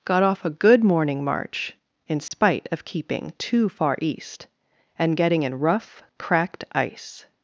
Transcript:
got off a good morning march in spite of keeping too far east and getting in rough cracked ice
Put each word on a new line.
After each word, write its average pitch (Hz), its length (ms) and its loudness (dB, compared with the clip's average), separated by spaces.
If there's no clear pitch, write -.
got 185 200 2
off 196 200 0
a 175 60 -2
good 220 340 6
morning 156 400 2
march - 540 -6
in 151 120 -2
spite - 520 -2
of 160 140 -8
keeping - 520 -6
too 233 300 0
far 147 320 -2
east - 480 -8
and 165 180 0
getting 170 260 2
in 131 180 -4
rough 170 420 -2
cracked - 560 -2
ice - 540 -6